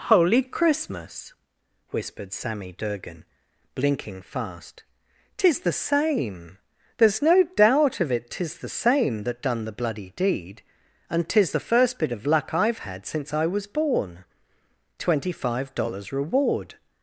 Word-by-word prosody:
"Holy 220 +3 +6
Christmas!" 315 - -2 0.6
whispered 100 -1 -6
Sammy 105 -7 -5
Durgan, 90 -4 -7 0.5
blinking 125 -9 -2
fast. - - -8 0.5
"'Tis 365 -8 +4
the 175 - 0
same! 125 - -1 0.4
There's 220 -2 +5
no 345 +5 +7
doubt 285 - +4
of 165 -7 0
it 120 -1 -2
'tis 165 -3 -5
the - - -9
same 230 - +1
that 120 0 -4
done 120 -5 -1
the 110 - -6
bloody 110 -3 -5
deed! 105 - -2 0.4
And 170 0 -1
'tis 200 -3 +4
the - - 0
first 250 +1 +3
bit 120 - -1
of 115 0 -7
luck 155 +1 +1
I've 220 +6 +2
had 95 0 -10
since 150 -1 -5
I 155 +1 +2
was 200 +3 -2
born! 205 - -1 0.8
Twenty 175 +2 0
five 130 -1 -4
dollars 100 -3 -4
reward!" 155 - 0
155 Hz, 140 wpm, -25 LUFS, -, 0.8 s, no